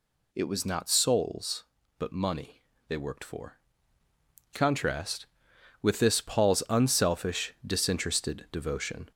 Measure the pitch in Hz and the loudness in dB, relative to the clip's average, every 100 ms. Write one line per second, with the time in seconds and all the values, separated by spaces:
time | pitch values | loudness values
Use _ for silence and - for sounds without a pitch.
0 | _ _ _ - 80 98 98 87 - - | _ _ _ -6 -2 -2 -2 -4 0 2
1 | - 117 - - - - _ _ _ _ | 4 2 2 -6 -8 -8 _ _ _ _
2 | - 92 95 78 65 - _ _ _ 78 | -6 -2 -2 -4 -10 -20 _ _ _ -6
3 | 71 - - - - _ _ _ _ _ | -6 -10 -12 -12 -14 _ _ _ _ _
4 | _ _ _ _ _ - 143 143 78 69 | _ _ _ _ _ 2 2 4 0 -2
5 | - - - _ _ _ - _ 107 - | -6 -10 -12 _ _ _ -20 _ 0 4
6 | 117 - - - 101 92 - 117 131 - | 4 4 0 4 4 4 2 2 4 4
7 | 92 85 90 - - _ 98 95 - 90 | 2 2 -2 -4 -8 _ -4 -2 0 0
8 | 85 - - 65 - 82 71 69 - - | 0 -2 -4 -8 -8 -6 -4 -4 -6 -10
9 | - | -14